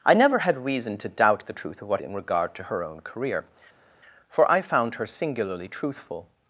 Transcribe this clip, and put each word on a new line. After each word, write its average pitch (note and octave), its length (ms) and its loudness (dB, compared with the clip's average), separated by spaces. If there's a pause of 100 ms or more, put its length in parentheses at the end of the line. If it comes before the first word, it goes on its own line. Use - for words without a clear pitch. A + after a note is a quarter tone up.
I D#3+ 120 8
never B3+ 240 4
had D#3 260 0
reason A#2 320 -2
to G#2 120 -8
doubt G#2+ 360 4
the - 80 -12
truth - 300 -12
of G#2 40 -14
what G2 140 0
In D2 140 -12
regard F2 400 -2
to F#2+ 100 -14
her F#2 200 -6
own D#2 160 -12
career, A2 440 -6 (840)
for - 200 4
I F3+ 120 4
found A#2 340 0
her A2 120 -6
singularly G2+ 600 -4
truthful. E2+ 600 -10 (220)